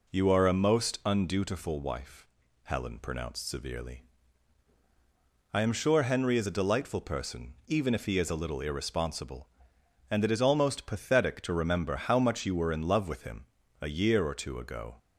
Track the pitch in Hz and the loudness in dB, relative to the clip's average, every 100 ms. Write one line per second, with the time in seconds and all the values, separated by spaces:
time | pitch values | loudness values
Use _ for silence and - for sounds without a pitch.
0 | _ 95 95 95 92 92 98 117 117 - | _ 2 6 8 6 6 4 4 0 -4
1 | 104 101 87 95 98 92 - 73 69 62 | 0 2 2 0 -2 -4 -4 -4 -4 -6
2 | 67 - _ _ _ _ - 67 62 55 | -10 -20 _ _ _ _ -4 -4 -4 -10
3 | - 62 60 - - 67 64 62 62 64 | -8 -6 -8 -8 -8 -8 -8 -8 -10 -14
4 | - _ _ _ _ _ _ _ _ _ | -18 _ _ _ _ _ _ _ _ _
5 | _ _ _ _ _ 101 110 110 151 156 | _ _ _ _ _ 0 0 0 2 4
6 | 127 131 127 120 101 90 95 117 143 98 | 4 2 2 2 2 0 2 2 0 -8
7 | - 69 - 62 60 - - 156 131 110 | -4 -6 -6 -10 -14 -16 -2 0 2 0
8 | - 92 82 80 80 69 73 69 - 82 | 0 0 0 -2 -2 -4 -4 -4 -4 -2
9 | 82 - 67 65 - _ - _ _ _ | -2 -4 -10 -12 -16 _ -20 _ _ _
10 | _ 104 107 110 127 147 143 - - 127 | _ 0 2 4 4 4 2 -2 -8 -10
11 | - 131 87 - - 85 82 87 78 69 | 2 2 2 -4 -4 -2 2 0 0 -4
12 | - 123 123 - 95 87 82 78 80 107 | 2 2 2 0 -2 0 0 -2 0 0
13 | 92 73 - 53 - _ _ _ 76 76 | 0 -8 -10 -14 -16 _ _ _ -8 0
14 | 107 113 76 69 - 64 60 58 57 58 | 2 2 0 -4 -8 -8 -8 -10 -10 -14
15 | _ | _